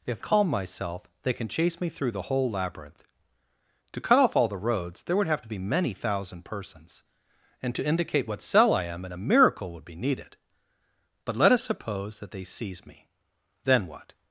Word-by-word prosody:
"If 120 -3 -5
calm 210 -4 +3
myself 90 -6 -4 0.2
they 125 - +1
can 115 -2 -5
chase 170 +4 0
me 175 - -1
through 135 -6 -3
the 100 -3 -6
whole 135 -2 +1
labyrinth. 95 -3 -6 0.9
To - - -7
cut - - +6
off - - +5
all 115 - +4
the 100 -1 -7
roads 95 -6 -2
there 175 - 0
would 205 - +3
have 155 -2 0
to - - -21
be 110 -3 -6
many 110 - 0
thousand 100 -3 -4
persons, 85 -6 -11 0.6
and 125 -1 -3
to - - -2
indicate 150 -4 +1
what 105 -1 -5
cell - - +6
I 90 - +1
am 85 +2 -7
in 90 - -9
a 90 +2 -9
miracle 135 - +5
would 80 -2 -14
be 85 -2 -14
needed! 130 +9 -4 0.9
But - - -4
let - - +8
us - - +5
suppose 105 +1 -4
that 105 -3 -11
they 95 - -8
seize 95 0 -6
me. - - -21 0.6
Then 130 -6 +5
what? 80 - -15
105 Hz, 200 wpm, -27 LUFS, 95-135 Hz, 0.9 s, let